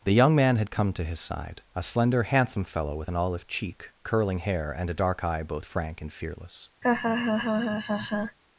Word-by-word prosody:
The 100 - +3
young 130 +7 +8
man 130 -3 +6
had 110 -2 -1
come 100 -3 0
to 90 - -4
his 80 0 -3
side - - -1
a - - -3
slender, 120 +1 +4
handsome 115 -3 +3
fellow, 75 -5 -4
with 80 +4 -7
an 90 - -3
olive 85 -1 -2
cheek, - - -6
curling 100 -5 +1
hair, 85 -6 -3
and 90 0 -5
a 85 +2 -3
dark 90 -1 0
eye 80 -2 -1
both 75 -1 -7
frank 80 -1 -6
and 75 -1 -10
fearless. 90 0 -8
90 Hz, 180 wpm, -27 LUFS, 80-110 Hz, -, young